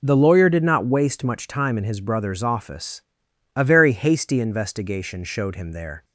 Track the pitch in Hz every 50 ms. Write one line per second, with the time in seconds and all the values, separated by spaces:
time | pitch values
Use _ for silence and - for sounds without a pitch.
0 | - 135 143 135 143 156 175 185 185 180 170 170 160 170 160 120 95 123 131 139
1 | 143 139 - - - 123 117 - - - - 143 139 135 120 107 98 110 107 101
2 | 98 107 110 110 104 101 95 87 117 120 120 107 - - 69 71 - - - -
3 | _ _ _ _ _ _ _ _ _ _ _ 135 139 131 160 165 160 147 117 -
4 | - 151 160 - - - 139 123 117 110 101 110 104 - - - 101 95 98 95
5 | 90 - - 90 87 - - 117 101 98 92 92 87 82 82 82 85 78 71 69
6 | _ _